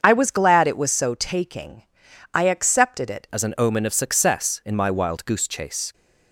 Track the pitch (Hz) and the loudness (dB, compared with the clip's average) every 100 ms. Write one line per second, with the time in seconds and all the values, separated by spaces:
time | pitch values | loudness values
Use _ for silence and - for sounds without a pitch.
0 | 196 233 269 196 190 175 151 127 143 - | 6 4 2 2 4 6 4 0 -4 -2
1 | 127 120 - 180 175 - 76 110 _ _ | -2 -4 -6 -6 -6 -10 -14 -18 _ _
2 | _ - - - 180 180 - - 247 - | _ -20 -6 0 0 0 0 2 0 -2
3 | 120 101 - 107 107 - 117 110 107 - | -8 -10 -8 -6 -4 0 0 0 -2 -2
4 | 131 - 185 107 - - - 104 98 92 | -2 2 2 0 -4 -6 -4 -2 0 0
5 | 87 82 - 110 - - 71 - - _ | -2 -4 -4 -4 -4 -6 -8 -8 -8 _
6 | _ _ _ | _ _ _